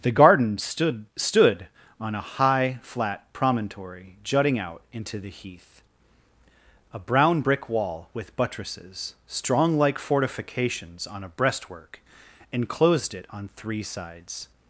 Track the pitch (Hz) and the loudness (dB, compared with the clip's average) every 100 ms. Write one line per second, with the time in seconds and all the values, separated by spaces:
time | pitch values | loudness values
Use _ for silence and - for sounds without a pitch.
0 | 127 113 151 185 113 101 - - 160 113 | 2 8 8 8 2 -2 -6 -2 -2 -2
1 | 107 - - 214 147 90 87 _ - _ | -10 -8 0 6 6 4 -10 _ -20 _
2 | 110 104 - - 135 135 131 127 - 123 | -6 -6 -8 0 2 4 0 -4 -10 -4
3 | 107 101 _ - 131 120 104 - 92 90 | -4 -4 _ -2 0 0 -4 -10 -14 -14
4 | 92 95 101 139 143 123 90 82 _ 117 | -18 -16 -2 2 2 0 -4 -12 _ -12
5 | 104 107 98 - 95 87 _ - _ _ | -10 -10 -12 -14 -16 -18 _ -20 _ _
6 | _ _ _ _ _ _ _ _ _ 110 | _ _ _ _ _ _ _ _ _ -14
7 | 95 127 156 165 135 139 - 113 95 82 | 0 4 4 4 2 0 0 -2 -2 -6
8 | 92 117 98 - 120 - 95 - 90 95 | -10 -12 -10 -2 -2 -2 -10 -12 -16 -14
9 | - - _ - - 127 165 156 147 143 | -14 -14 _ -8 0 2 4 4 2 0
10 | - 143 131 - - - 123 - 85 85 | -2 0 0 -6 -8 -4 -4 -4 -12 -14
11 | - 101 95 - 127 - - 85 78 - | -12 -12 -14 0 0 0 -12 -18 -18 -20
12 | _ - - - - 123 117 - 165 165 | _ -20 -20 -20 -8 -4 -4 4 4 4
13 | - 95 - 104 98 - 110 107 101 - | -2 -10 -12 -12 -12 -10 -8 -6 -6 -10
14 | 85 85 90 - - _ | -12 -14 -14 -16 -16 _